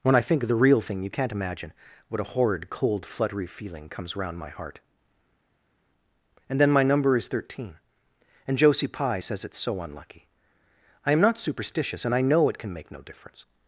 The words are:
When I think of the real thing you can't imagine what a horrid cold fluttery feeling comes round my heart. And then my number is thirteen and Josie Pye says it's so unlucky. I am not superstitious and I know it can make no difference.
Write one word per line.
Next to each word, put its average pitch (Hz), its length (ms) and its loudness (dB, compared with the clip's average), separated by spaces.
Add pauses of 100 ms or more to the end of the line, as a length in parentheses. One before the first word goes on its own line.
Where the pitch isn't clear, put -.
When 131 120 6
I 123 60 6
think 139 220 0
of 113 60 -2
the 120 60 2
real 123 260 6
thing 95 220 -6
you 98 80 -6
can't 127 200 -2
imagine 92 420 -6 (360)
what 110 120 -2
a 98 100 -6
horrid 107 400 0
cold 107 340 -2
fluttery 101 400 -4
feeling 85 420 -12
comes 87 280 -10
round 90 220 -6
my 78 120 -10
heart. 78 300 -12 (1700)
And 135 120 0
then 147 100 6
my 139 120 6
number 135 340 4
is 113 120 -2
thirteen 107 480 -8 (720)
and 135 100 0
Josie 143 320 4
Pye 117 320 -2
says 98 260 -4
it's - 140 -10
so 101 220 -2
unlucky. 76 460 -14 (760)
I 143 60 2
am 151 100 4
not 226 160 4
superstitious - 680 -4
and 120 120 0
I 127 60 2
know 143 280 4
it 107 80 -4
can 101 160 -8
make 82 180 -12
no 71 100 -14
difference. - 440 -20 (240)